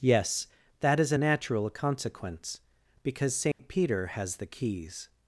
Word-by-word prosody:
"Yes, 120 -6 +5 0.3
that 145 +2 +5
is 155 -2 +4
a 150 - +5
natural 140 -7 +2
consequence, 115 - -4 0.4
because 135 -1 0
Saint 145 +2 0
Peter 110 - +1
has 95 -1 -4
the - - -8
keys." 100 - -6
130 Hz, 135 wpm, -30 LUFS, 100-145 Hz, 0.4 s, Yes